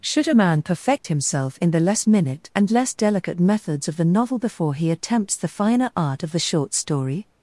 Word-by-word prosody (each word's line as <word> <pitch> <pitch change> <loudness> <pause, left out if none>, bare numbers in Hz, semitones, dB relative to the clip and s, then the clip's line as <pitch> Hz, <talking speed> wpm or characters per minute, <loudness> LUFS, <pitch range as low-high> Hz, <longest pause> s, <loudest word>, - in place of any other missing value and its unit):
Should 305 +1 +1
a 320 - +2
man 185 - +4
perfect 190 - -2
himself 140 -4 -2
in 170 -1 +3
the 165 - +2
less 200 +7 +2
minute 170 -10 +1
and 200 +1 +2
less 245 +2 +2
delicate 205 -5 -1
methods 175 -6 0
of 165 - -5
the 170 - -1
novel 235 +8 +1
before 170 -10 -3
he 165 +3 -2
attempts 205 +5 -1
the 175 - -5
finer 235 +8 0
art 145 -3 -2
of 165 - -6
the 170 - -1
short 150 -2 -1
story? 145 +6 -2
175 Hz, 210 wpm, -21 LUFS, 155-215 Hz, -, man